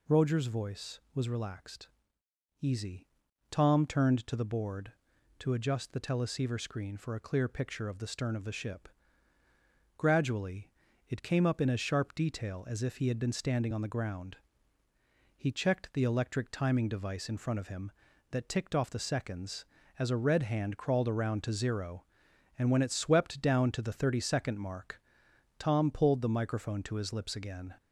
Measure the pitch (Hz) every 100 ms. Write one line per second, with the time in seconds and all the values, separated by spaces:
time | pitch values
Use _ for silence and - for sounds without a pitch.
0 | - 156 151 160 123 113 104 98 - -
1 | _ 139 120 120 107 90 - - - _
2 | _ _ _ _ _ _ 143 120 104 92
3 | _ _ _ _ _ - 147 147 151 143
4 | 135 123 - 117 110 113 104 98 98 _
5 | _ _ _ _ 131 123 120 135 - 127
6 | - 123 123 - 127 120 - 113 101 101
7 | - 110 - 139 123 - 127 - 107 95
8 | 110 - 120 110 98 - 113 92 - _
9 | _ _ _ _ _ _ _ _ _ -
10 | 156 160 135 110 95 95 - _ _ _
11 | _ 120 - 175 175 156 135 120 - 143
12 | 139 - 160 - 107 92 123 110 123 -
13 | 127 117 123 - 143 123 117 110 107 117
14 | 110 95 92 95 _ _ _ _ _ _
15 | _ _ _ _ 139 - 185 185 - 143
16 | 123 117 123 135 120 - 135 127 113 104
17 | 98 95 - 107 - 110 95 95 98 _
18 | _ _ _ 127 - 190 - 151 123 110
19 | - 135 - 90 95 - - _ _ -
20 | 127 123 131 165 117 113 101 104 - 127
21 | 120 110 110 107 - 104 123 110 87 90
22 | _ _ _ _ _ - 123 131 131 -
23 | - 160 - 139 143 127 127 120 113 -
24 | 139 123 - 139 - 104 98 92 - -
25 | _ _ _ _ _ _ 160 151 151 -
26 | 147 135 120 113 113 117 - 104 - 107
27 | 101 113 - 107 98 92 90 - _